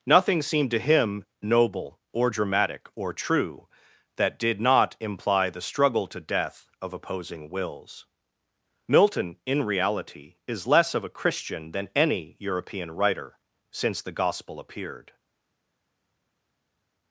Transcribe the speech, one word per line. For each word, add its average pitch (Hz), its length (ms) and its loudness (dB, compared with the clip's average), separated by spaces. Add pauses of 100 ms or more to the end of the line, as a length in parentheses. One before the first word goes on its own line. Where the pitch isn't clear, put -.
Nothing 175 360 6
seemed 143 300 0
to 117 80 2
him 107 460 2 (160)
noble, 104 580 2 (120)
or 123 180 2
dramatic, 101 680 0
or 95 180 -6
"true," 101 560 -4 (480)
that 98 240 0
did 113 200 0
not 120 400 4
imply 98 500 0
the 87 120 -10
struggle 117 460 0
to 95 120 -10
death 85 480 -6 (140)
of 92 120 -8
opposing 85 560 -8
wills. 85 560 -8 (840)
Milton, 131 580 4
in 135 180 0
reality, 90 720 -2 (100)
is 110 200 -6
less 160 280 4
of 107 100 -2
a 98 60 -8
Christian 82 600 -6
than 98 220 -6
any 104 440 -2
European 92 540 -6
writer, 87 480 -2 (320)
since 110 300 -4
the 92 100 -12
Gospel 85 480 -4
appeared. 73 520 -12 (2000)